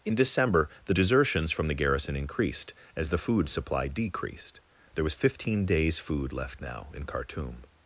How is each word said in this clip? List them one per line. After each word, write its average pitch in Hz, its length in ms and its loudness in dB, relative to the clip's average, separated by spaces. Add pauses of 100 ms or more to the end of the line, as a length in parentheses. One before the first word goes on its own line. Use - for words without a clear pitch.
In 113 120 0
December 113 540 4 (160)
the 101 80 0
desertions 92 600 4
from 80 160 0
the 78 60 0
garrison 69 420 0
increased, 69 580 -2 (220)
as 78 140 -2
the 87 80 0
food 92 340 0
supply - 380 -2
decreased. - 760 -6 (340)
There 78 80 0
was 78 100 0
fifteen 110 520 0
days' 80 340 4
food 69 340 -4
left 64 280 -8
now 60 320 -10
in 71 100 -10
Khartoum. 64 600 -8 (220)